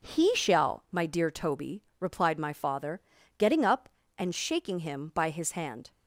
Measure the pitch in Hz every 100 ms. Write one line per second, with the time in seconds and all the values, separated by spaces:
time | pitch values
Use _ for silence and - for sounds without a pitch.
0 | - - 359 494 - 165 143 - _ 180
1 | 165 170 165 - 170 143 135 196 _ _
2 | 180 - 170 156 151 147 147 139 147 180
3 | _ _ _ _ 214 311 208 254 - _
4 | _ - 180 170 - - - 180 156 139
5 | 156 175 160 156 160 180 151 117 139 _